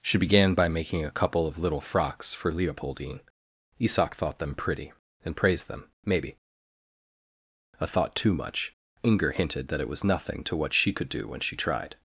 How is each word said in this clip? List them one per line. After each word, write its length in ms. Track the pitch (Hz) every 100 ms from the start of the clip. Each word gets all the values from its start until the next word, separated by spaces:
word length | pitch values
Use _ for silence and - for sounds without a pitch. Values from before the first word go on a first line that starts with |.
She 160 | - 95
began 380 | 87 101 95
by 120 | 92 87
making 380 | 82 80 87
a 60 | 78
couple 360 | - 92 85 80
of 120 | 78
little 220 | 85 73
frocks 520 | - - 73 - -
for 180 | - 90
Leopoldine. 680 | 80 90 - 69 - 69 69 _ _ _ _ _ _
Isak 360 | 113 - 82
thought 240 | - 76 -
them 160 | 73
pretty, 360 | 69 - 78 69 _ _ _
and 140 | - 82
praised 300 | 98 85 -
them, 180 | - - _
maybe, 300 | - 92 - - _ _ _ _ _ _ _ _ _ _ _ _ _ _
a 80 | -
thought 260 | 92 80
too 180 | - 107
much; 420 | 80 57 - - _ _ _
Inger 300 | 120 110 73
hinted 380 | - 82 - 69
that 100 | 73
it 80 | 65
was 160 | 69
nothing 400 | 98 87 - -
to 120 | - 82
what 160 | 73
she 200 | - -
could 180 | 95 -
do 160 | - -
when 140 | 69
she 160 | - -
tried. 400 | - 62 - - _